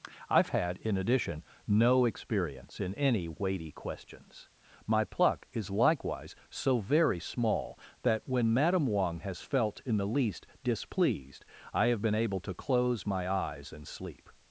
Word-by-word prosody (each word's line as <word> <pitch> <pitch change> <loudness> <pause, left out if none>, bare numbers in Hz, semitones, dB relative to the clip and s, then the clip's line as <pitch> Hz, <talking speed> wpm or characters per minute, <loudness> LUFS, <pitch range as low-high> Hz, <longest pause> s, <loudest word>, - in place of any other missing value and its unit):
I've - - +5
had, 90 +1 -1
in 110 -3 -1
addition, 95 -6 0 0.2
no 120 +4 +5
experience 95 - -3
in 95 +2 -3
any 120 -11 +2
weighty 85 -1 -3
questions; - - -11 0.4
my - - +3
pluck - - +1
is 110 -4 -4
likewise 120 +10 +1
so 130 -2 +1
very 145 - +3
small 110 +6 -1 0.2
that 110 -3 +2
when 125 -3 +2
madame 155 +5 +3
Wang 95 -6 0
has 95 0 -6
felt 115 -7 0
in 115 -5 +1
the 100 -1 0
least 110 -5 -1 0.2
displeased, 70 0 -1 0.3
I - - +3
have 120 -4 +2
been 110 -1 +2
able 110 -3 0
to 90 +1 -7
close 125 0 +1
my 95 -3 -1
eyes 95 0 -3
and 75 -1 -12
sleep. - - -10
105 Hz, 155 wpm, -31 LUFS, 95-125 Hz, 0.4 s, I've